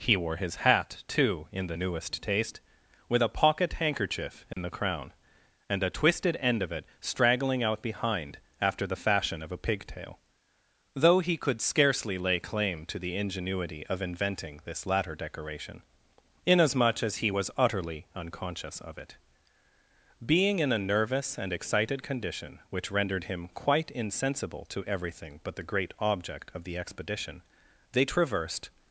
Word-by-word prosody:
He 115 -6 +6
wore 80 -2 -3
his 90 -2 -3
hat, - - +4
too, - - +2
in 95 -1 -4
the 85 -1 -5
newest 90 -1 -3
taste, 110 +3 0 0.5
with 120 0 +3
a 115 - +2
pocket 155 +3 +4
handkerchief 145 - -2
in 90 - -7
the 90 - -5
crown, 90 -10 -3 0.6
and 100 -1 0
a 95 - +2
twisted 170 +2 +3
end 120 -5 +2
of - - -3
it - - -5 0.2
straggling 125 +1 +3
out 110 0 0
behind 110 -9 -3 0.2
after - - +1
the - - -5
fashion 100 -6 +2
of 80 - -10
a - - -5
pigtail, - - -5 0.7
though 165 +6 +8
he 175 -2 +1
could 130 -7 -1
scarcely 135 - +4
lay 90 -1 +2
claim 90 -5 -2
to 90 - -6
the 90 0 -4
ingenuity 95 -5 -3
of 95 0 -2
inventing 90 -5 -3
this 85 - -7
latter 95 -4 0
decoration, 75 -1 -9 0.6
inasmuch 135 -11 +6
as 105 -2 0
he 105 -1 +1
was 100 -1 -1
utterly 95 - +1
unconscious 90 0 -7
of - - -13
it: - - -14 1.1
being 190 +4 +5
in 145 -5 +3
a 100 -3 +1
nervous 110 +7 +1
and 95 -2 -3
excited 110 +9 0
condition 130 -6 -6
which - - -5
rendered 95 -3 0
him 90 -2 -6
quite 145 +2 +2
insensible 130 +5 -3
to 100 - -6
everything 85 -6 -6
but - - -8
the - - -9
great - - -1
object 105 -5 -2
of 90 -2 -10
the 90 -1 -7
expedition. 90 - -6 0.5
They 130 +2 +5
traversed 165 +3 0
100 Hz, 160 wpm, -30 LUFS, 90-130 Hz, 1.1 s, though